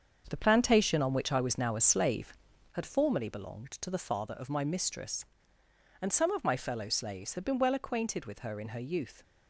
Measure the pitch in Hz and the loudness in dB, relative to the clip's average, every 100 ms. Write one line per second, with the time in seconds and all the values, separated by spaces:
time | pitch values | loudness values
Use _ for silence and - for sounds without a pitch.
0 | _ _ - - 214 220 240 220 - 160 | _ _ -8 2 6 6 8 6 6 2
1 | 131 131 - 135 127 - 120 110 - 190 | 2 2 2 2 2 0 0 4 4 4
2 | 170 110 - - _ - - - - - | 2 0 -6 -16 _ -20 -10 -10 -2 2
3 | 302 175 107 104 95 95 127 - - 180 | 2 2 -2 -6 -10 -10 -12 -10 -6 -6
4 | - 101 110 - 123 147 143 185 - - | -2 -2 -2 -8 -4 -2 -2 -2 -4 -6
5 | 92 - - _ _ _ _ _ _ - | -8 -8 -10 _ _ _ _ _ _ -6
6 | 190 - 339 403 170 131 - 120 107 - | -2 2 2 2 0 0 -2 -4 -2 -4
7 | 110 95 98 - 196 262 254 269 - 233 | -4 -8 -8 -6 -2 2 2 0 -4 -4
8 | 226 - - - 117 104 110 113 127 175 | -2 -6 -8 -8 -8 -6 -6 -8 -4 -4
9 | 123 - - _ | -4 -12 -20 _